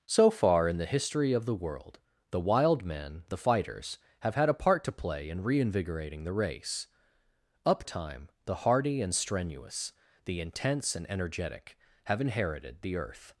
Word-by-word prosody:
So 220 0 +8
far 90 - +5
in 85 0 0
the 85 - -2
history 140 - +1
of 120 -2 +1
the 120 -2 0
world, 90 -5 -8 0.3
the - - 0
wild 130 - +5
men, 75 -1 -8
the - - -5
fighters, - - 0 0.2
have 110 - -1
had 150 +2 +5
a - - +6
part 190 +1 +4
to - - -1
play 75 +1 -6
in 90 +3 -6
reinvigorating 90 - 0
the 90 +2 -5
race. 105 0 -2 0.8
Up - - +4
time - - -9 0.2
the - - -2
hardy 135 +3 +3
and 90 -5 -2
strenuous, 90 -5 -2 0.3
the 90 -2 -4
intense 130 - -1
and 85 +2 -8
energetic, 90 -4 -5 0.3
have - - 0
inherited 105 - -3
the 90 -1 -4
earth. 90 - -7
95 Hz, 165 wpm, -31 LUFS, 85-135 Hz, 0.8 s, So